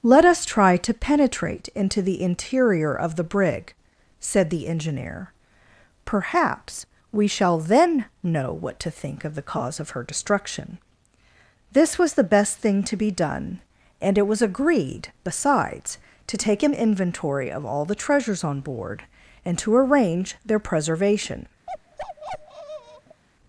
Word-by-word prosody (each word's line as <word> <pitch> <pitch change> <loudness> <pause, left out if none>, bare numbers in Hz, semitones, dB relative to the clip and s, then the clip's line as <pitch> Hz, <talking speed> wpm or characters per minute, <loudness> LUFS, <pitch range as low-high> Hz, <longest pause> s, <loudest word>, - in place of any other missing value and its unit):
"Let 265 +8 +9
us 350 0 +6
try 190 -4 +5
to 235 +6 -2
penetrate 285 -2 0
into 200 +1 -1
the 185 -2 -2
interior 185 - +1
of 165 +2 -4
the 175 - 0
brig," 190 +3 -1 0.4
said 190 -6 +1
the 165 -3 -4
engineer; 160 +2 -6 0.7
"perhaps 220 - -1 0.2
we 210 -2 +2
shall 180 -4 +2
then 265 - +4 0.2
know 155 -7 -2
what - - -9
to 170 - -5
think 145 -3 -11
of 155 0 -8
the 140 - -8
cause 160 - -6
of 155 - -9
her 125 - -7
destruction." 190 +6 -4 0.9
This 305 +4 +4
was 340 -4 +3
the 280 - +4
best 205 +1 +3
thing 200 -3 +2
to 215 - -3
be 215 0 -1
done, 180 +1 -4 0.4
and 195 +1 +1
it 205 - +5
was 215 +2 0
agreed, 270 - 0
besides, 285 -2 -1 0.3
to 225 - -4
take 210 +4 +1
an 290 -1 +4
inventory 175 - -1
of 135 +2 -8
all 145 +1 -3
the 205 +6 -3
treasures 245 - 0
on 140 -3 -3
board, 135 -5 -10 0.4
and 175 -1 -3
to 220 +2 +2
arrange 245 - +3
their 215 -1 +1
preservation. 170 +4 -1
200 Hz, 145 wpm, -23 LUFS, 165-235 Hz, 0.9 s, Let